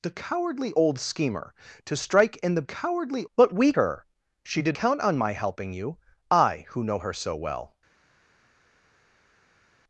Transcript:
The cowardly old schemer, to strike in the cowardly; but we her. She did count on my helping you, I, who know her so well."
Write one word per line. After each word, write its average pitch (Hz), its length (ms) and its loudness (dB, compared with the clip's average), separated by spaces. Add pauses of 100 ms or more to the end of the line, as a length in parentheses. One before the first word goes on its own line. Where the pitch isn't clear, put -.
The 170 60 -4
cowardly 285 640 -6
old 156 240 4
schemer, - 560 -4 (320)
to - 100 -4
strike 214 420 4
in 180 180 0
the 165 60 2
cowardly; 277 720 -4
but 240 180 8
we 262 200 4
her. 95 340 0 (380)
She - 180 -4
did 147 160 0
count 254 260 0
on 190 160 0
my 110 180 0
helping 98 400 -6
you, 107 240 -8 (340)
I, 113 380 2
who 123 120 -4
know 107 160 -2
her 95 160 -6
so 85 220 -6
well." 73 400 -8 (2250)